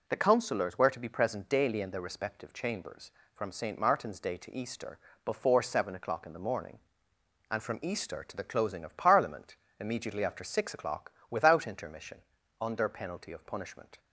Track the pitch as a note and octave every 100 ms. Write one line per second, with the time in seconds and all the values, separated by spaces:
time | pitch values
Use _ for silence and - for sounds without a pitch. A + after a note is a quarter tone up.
0 | _ - F#3+ A#3 A3+ G#2 F2+ - C3 B2
1 | A#2 - A#2 G#2 F#2 C#3 C#3 A2 F#2+ F#2+
2 | F2+ - G#2 - - - B2 G#2+ E2+ -
3 | - _ _ _ G2+ - A2+ - A2 D3
4 | A#2 F#2 F#2 F2+ - C3 B2 - - -
5 | - _ - A2 C3+ B2 A2+ A#2+ G2 F#2
6 | - E2+ E2+ D#2+ G2+ B2 - - _ _
7 | _ _ _ _ _ A2 - A2 D#3+ G#3
8 | - D2+ D2+ - F#2 B2 G#2+ F2+ D#2+ -
9 | F3+ G3 F#2 C2+ - - _ _ G#2+ A#2
10 | A2 G2+ F#2+ - - - G3+ - D#2+ D2+
11 | - _ _ A#2 D#3 E3 A#2+ F#2+ D#2 D#2
12 | - - _ _ _ _ A2+ A2+ G#2+ -
13 | F#2+ F2 - D#2+ - G#2 F2+ - - -
14 | _